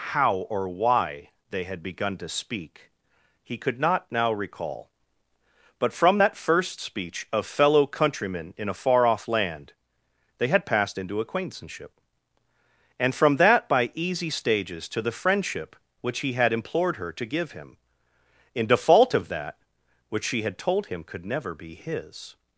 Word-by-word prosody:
How 95 - +2
or 95 -1 -3
why 90 -6 0 0.2
they 90 - -3
had 95 -1 -9
begun 95 +2 -5
to - - -10
speak, - - -7 0.5
he 120 - -8
could 120 - -3
not 170 +5 +1
now 115 -1 +1
recall, 100 -4 -8 0.9
but - - 0
from 180 +4 +5
that 200 +1 +4
first 175 +3 +1
speech 90 -5 -7
of - - 0
fellow 145 0 +5
countrymen 100 - -2
in 105 -2 -5
a 95 - -6
far 125 -2 +4
off 115 -2 +2
land, 90 -11 -2 0.7
they - - +1
had - - +3
passed 100 -2 +1
into 95 +3 -4
acquaintanceship, 185 +9 -8 1.1
and 125 +1 +1
from 150 -3 +5
that 220 +8 +7
by 120 -2 +3
easy 170 0 -3
stages 95 - -1
to 115 - -4
the 115 - -1
friendship 185 - -1 0.3
which 125 0 -4
he 135 -3 -2
had 120 -2 +3
implored 165 - -1
her 85 -2 -8
to 120 - -6
give 155 +5 -3
him, 70 -3 -16 0.8
in - - -1
default - - +7
of - - 0
that - - -7 0.5
which 110 - -4
she 120 - -1
had 110 -4 -5
told 195 +3 -1
him 85 -2 -8
could - - -12
never - - -4
be 80 0 -15
his. - - -9
115 Hz, 160 wpm, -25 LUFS, 95-155 Hz, 1.1 s, that